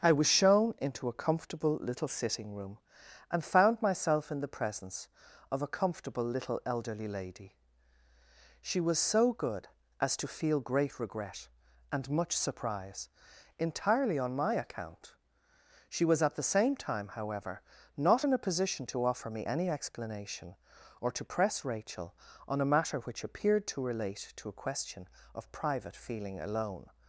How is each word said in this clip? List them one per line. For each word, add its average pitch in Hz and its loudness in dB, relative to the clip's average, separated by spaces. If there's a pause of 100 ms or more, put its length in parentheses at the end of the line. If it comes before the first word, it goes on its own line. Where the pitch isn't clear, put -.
I 170 8
was 143 6
shown 208 6
into 135 -2
a 120 0
comfortable 160 0
little 123 -2
sitting 107 -4
room, 101 -10 (500)
and 165 -2
found 214 6
myself 165 2
in 147 -4
the 139 -6
presence 104 -6 (420)
of 135 0
a 143 -4
comfortable 135 -2
little 120 -2
elderly 113 -2
lady. 98 -8 (1080)
She - -2
was 165 2
so 240 4
good 113 -2 (320)
as 135 2
to 139 -6
feel 151 0
great 135 0
regret 104 -6 (420)
and 135 -2
much 160 0
surprise, - -4 (500)
entirely 202 2
on 127 0
my 165 2
account. 90 -6 (760)
She - 2
was 160 6
at 147 2
the - -2
same 254 4
time, 107 -4
however, 104 -6 (360)
not 180 4
in 277 2
a - 0
position 180 0
to 123 -2
offer 123 0
me 110 -4
any 165 0
explanation, 107 -8 (420)
or 120 0
to - -6
press - 0
Rachel 110 -6 (320)
on 139 0
a 139 2
matter 151 2
which - -8
appeared 208 0
to 131 -4
relate 110 -4
to - -10
a 98 -12
question - -6 (260)
of - -12
private 135 -4
feeling 104 -6
alone. 98 -4 (180)